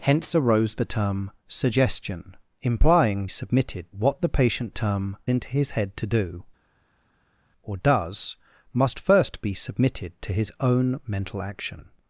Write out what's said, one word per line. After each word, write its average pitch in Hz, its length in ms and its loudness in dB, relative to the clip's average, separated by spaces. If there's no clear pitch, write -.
Hence 147 320 0
arose 113 420 2
the 117 100 -2
term 98 440 -2
Suggestion, - 880 -2
implying 117 680 4
submitted - 680 -2
what 110 260 0
the 170 80 0
patient 120 460 0
term 98 440 -2
into 123 200 0
his 139 240 -2
head 101 260 -4
to 113 80 -4
do, 98 400 -2
or 98 160 -8
does, 98 580 0
must 127 260 0
first - 420 2
be 101 120 -2
submitted - 680 -2
to 98 100 -6
his 107 260 -2
own 127 480 0
mental 98 340 -4
action. 95 500 -10